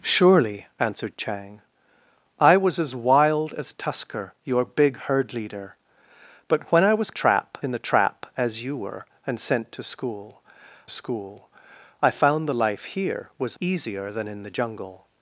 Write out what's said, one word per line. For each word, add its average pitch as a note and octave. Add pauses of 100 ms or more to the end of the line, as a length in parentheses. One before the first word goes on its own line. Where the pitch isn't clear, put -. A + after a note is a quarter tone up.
"Surely," C3+ (120)
answered A2
Chang, G2+ (760)
"I D#3+
was F#3
as C#3
wild D3+
as -
Tusker, - (100)
your B2
big C#3+
herd C3+
leader. G#2 (720)
But D3+
when E3+
I G#3
was G#3+
trap -
in C3
the A#2+
trap, - (100)
as A#2
you C#3
were, G2 (180)
and A#2+
sent A#2
to A#2+
school G#2+ (480)
school, G#2 (520)
I C3+
found D3+
the C#3
life A2
here F3+
was B2
easier A2+
than G#2+
in G#2
the G2+
jungle. G2 (160)